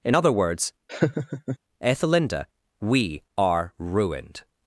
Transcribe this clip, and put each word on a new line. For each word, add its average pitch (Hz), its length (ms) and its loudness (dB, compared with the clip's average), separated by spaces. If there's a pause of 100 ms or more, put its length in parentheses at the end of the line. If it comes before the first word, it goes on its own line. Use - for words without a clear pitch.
In 123 120 2
other 165 180 4
words, 90 420 0 (1080)
Ethelinda, 135 640 0 (340)
we 104 420 0 (140)
are 87 420 2
ruined." 87 640 -4 (240)